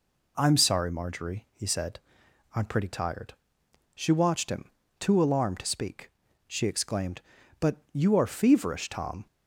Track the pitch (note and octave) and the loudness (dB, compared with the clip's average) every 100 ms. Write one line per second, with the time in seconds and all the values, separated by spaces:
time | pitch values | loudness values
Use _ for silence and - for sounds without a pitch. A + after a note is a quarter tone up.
0 | _ _ _ - D3 D3+ - F#2 F2 E2+ | _ _ _ 0 4 6 4 2 0 -4
1 | F2 - E2+ G2+ _ _ G2 - E2 - | -6 -6 -6 -6 _ _ -4 -4 -4 -10
2 | _ _ _ _ _ - A2 A2+ G2 - | _ _ _ _ _ -6 -2 -2 -4 -4
3 | F2 - - _ _ _ _ _ _ - | -6 -6 -14 _ _ _ _ _ _ -6
4 | - D#3+ F3 D#3+ - F#2+ - _ _ _ | 0 2 2 0 -4 -6 -8 _ _ _
5 | - G3 D3+ C#3 A2+ F#2 - - G#2+ - | 2 4 4 2 0 -4 -6 -6 -8 -10
6 | - _ _ _ _ - A2 - - G#2 | -20 _ _ _ _ -2 -2 -2 -4 -4
7 | F#2 F2+ _ _ _ _ D#3 - _ C#3+ | -4 -8 _ _ _ _ -2 -2 _ 0
8 | F3+ G#3 A#2+ - A3+ C#4+ F2 D2+ - - | 4 4 2 2 4 6 4 -6 -8 -6
9 | E2 F2+ - _ | -6 -8 -14 _